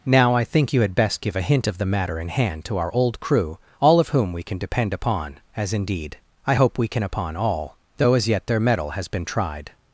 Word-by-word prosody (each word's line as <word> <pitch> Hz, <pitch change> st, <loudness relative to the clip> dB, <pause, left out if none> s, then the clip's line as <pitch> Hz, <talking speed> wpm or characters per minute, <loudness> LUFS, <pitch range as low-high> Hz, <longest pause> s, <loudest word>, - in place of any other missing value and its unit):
"Now 130 Hz, -2 st, +6 dB
I 120 Hz, -, +3 dB
think 145 Hz, +2 st, +1 dB
you 130 Hz, -, +4 dB
had 100 Hz, -4 st, 0 dB
best 100 Hz, -9 st, +2 dB
give 105 Hz, -, -4 dB
a 95 Hz, -, -1 dB
hint 130 Hz, +3 st, +2 dB
of 105 Hz, -5 st, -2 dB
the 105 Hz, -, -2 dB
matter 95 Hz, -4 st, -2 dB
in 85 Hz, +1 st, -6 dB
hand 95 Hz, -, -2 dB
to 105 Hz, -, -3 dB
our 85 Hz, -1 st, -2 dB
old 125 Hz, -1 st, +1 dB
crew, 95 Hz, -, 0 dB, 0.2 s
all 155 Hz, +4 st, +7 dB
of 165 Hz, -, +2 dB
whom 125 Hz, -, +1 dB
we 85 Hz, -, -7 dB
can 95 Hz, -, -7 dB
depend 105 Hz, 0 st, -2 dB
upon; 75 Hz, -6 st, -4 dB, 0.2 s
as 105 Hz, -1 st, -3 dB
indeed, 95 Hz, -8 st, -4 dB, 0.3 s
I 135 Hz, -, +4 dB
hope 130 Hz, -1 st, +3 dB
we 115 Hz, -2 st, +1 dB
can 120 Hz, -, -3 dB
upon 90 Hz, -4 st, -5 dB
all, 95 Hz, -8 st, -3 dB, 0.2 s
though 120 Hz, +1 st, +5 dB
as 120 Hz, -4 st, +3 dB
yet 110 Hz, -5 st, 0 dB
their 115 Hz, -2 st, +1 dB
mettle 110 Hz, -11 st, +1 dB
has 95 Hz, -4 st, -6 dB
been 85 Hz, -1 st, -5 dB
tried. 75 Hz, -9 st, -4 dB
105 Hz, 250 wpm, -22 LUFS, 85-120 Hz, 0.3 s, all